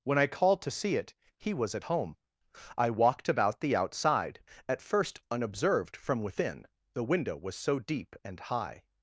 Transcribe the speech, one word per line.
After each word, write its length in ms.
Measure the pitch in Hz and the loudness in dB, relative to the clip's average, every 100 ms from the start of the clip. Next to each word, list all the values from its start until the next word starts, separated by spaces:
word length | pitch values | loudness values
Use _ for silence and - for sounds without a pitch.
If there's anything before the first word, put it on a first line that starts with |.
When 140 | - 143 | 2 2
I 80 | |
called 380 | 139 - 185 190 | 2 4 4 4
to 80 | 147 | 0
see 240 | - 208 | -4 0
it 180 | 127 92 _ _ _ | -2 -2 _ _ _
he 160 | 214 | -4
was 220 | 175 107 | -2 -2
at 100 | 107 | -4
home. 320 | - 170 92 73 _ _ _ - - - | -4 -4 -4 -10 _ _ _ -20 -10 0
I 120 | 120 | 0
walked 380 | 110 117 131 - | 6 4 4 -2
about 320 | 123 104 - | 2 2 2
the 160 | 151 | 0
outside, 640 | 104 95 - 156 131 80 - _ - - | 0 0 0 2 2 -2 -10 _ -16 -6
at 120 | 131 | -6
first 380 | - 208 185 - _ | 0 0 0 -6 _
unobserved 680 | 120 113 98 165 151 85 - | -4 -4 0 2 2 -2 -8
from 260 | - 123 | -2 -2
within, 420 | 104 - 151 67 - _ _ | -2 -2 -4 -6 -18 _ _
the 100 | - | -8
window 320 | 117 180 107 | -2 0 -2
was 200 | 76 92 - | -6 -8 -4
so 240 | - 143 | -2 -2
deep 340 | 110 147 - - | -2 -6 -6 -16
and 160 | - 90 | -14 -14
high. 440 | - 120 87 58 _ _ | -6 -6 -6 -12 _ _